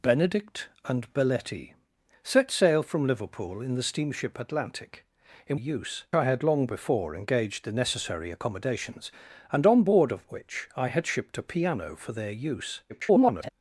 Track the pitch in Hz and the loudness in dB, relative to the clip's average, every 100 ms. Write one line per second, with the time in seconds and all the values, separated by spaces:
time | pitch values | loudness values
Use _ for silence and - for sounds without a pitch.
0 | 127 127 180 208 208 - - _ - 127 | 4 4 4 0 -4 -16 -16 _ -4 -4
1 | 113 139 131 127 - 95 64 _ _ _ | -2 0 2 0 -4 -10 -12 _ _ _
2 | _ _ - 262 269 - 180 156 143 165 | _ _ 2 2 2 4 4 4 0 0
3 | 135 120 101 - 87 98 127 127 123 - | 0 0 -4 -8 -8 -8 -4 -4 -2 -4
4 | 151 - 135 - 123 151 147 - - - | -4 -4 -6 -8 -6 -4 -4 -10 -14 -20
5 | _ _ _ - - 139 127 135 - - | _ _ _ -20 -6 -4 -4 -6 -6 -12
6 | - 165 131 127 151 151 127 104 - 120 | 0 2 4 4 4 2 0 -2 0 0
7 | 82 80 101 123 110 - - 113 123 - | 0 -6 0 0 0 -4 -4 -2 0 -2
8 | - 85 85 85 120 95 131 113 - - | -6 -6 -8 -6 -6 -4 -4 -4 -8 -14
9 | - - - - - 143 175 240 196 202 | -18 -20 -20 -20 -4 4 6 6 6 6
10 | 135 98 _ 113 - - - - 131 143 | 4 0 _ -16 -12 -12 -10 -4 -2 0
11 | - - - - - 170 175 127 78 78 | -2 -6 -6 -12 -6 -4 -2 -2 -6 -10
12 | - 113 104 110 151 107 - - _ - | -10 -6 -6 -6 -6 -6 -8 -12 _ -8
13 | - 254 254 196 - _ | 4 6 6 2 -10 _